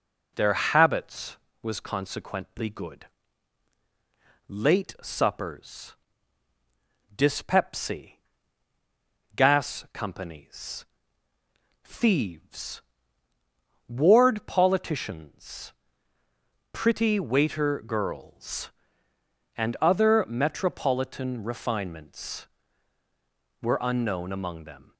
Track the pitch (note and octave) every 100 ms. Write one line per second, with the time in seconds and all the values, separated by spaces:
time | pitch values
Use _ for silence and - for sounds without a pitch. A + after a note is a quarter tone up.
0 | _ _ _ - G#2 G2 - D3+ D#3+ G2+
1 | - - - - _ _ A2+ G#2+ - G2+
2 | F#2+ - - F#2+ F#2 - A2 G#2 E2+ C#2+
3 | - _ _ _ _ _ _ _ _ _
4 | _ _ _ _ - G2+ B2 G3 F#3+ -
5 | - - A2 - F2+ D2 - - - -
6 | _ _ _ _ _ _ _ _ _ _
7 | _ G2+ C#3+ - - F#3+ - - - E2
8 | - _ _ _ _ _ _ _ _ _
9 | _ _ _ - C3+ C#3+ - - - -
10 | G#2 F2 F2 D#2 C#2+ - - - - _
11 | _ _ _ _ _ _ _ _ - -
12 | A#3 F3 G2+ D#2+ _ - - - _ _
13 | _ _ _ _ _ _ _ _ - A#2+
14 | D#3+ A3+ B3+ G#3+ - - F#3 F#3 - D3
15 | - E2 D2+ _ - - - _ _ _
16 | _ _ _ _ _ _ _ - A3+ A3+
17 | A3+ G#3 C3 C3 D3+ D3+ D3 C#3+ A2 A2
18 | F#2+ D2 - _ - - - _ _ _
19 | _ _ _ _ _ - A2+ A#2 D#3+ F#3
20 | A3 A3 - A#2+ D3+ - F#3+ - C#3 B2+
21 | C3 - B2+ B2 G#2+ A#2+ - A2 F#2 D#2+
22 | D2 - - - - _ _ _ _ _
23 | _ _ _ _ _ _ A#2 B2+ B2 B2
24 | A2+ F#2 F2+ F#2+ F#2 E2 D#2 C#2 C#2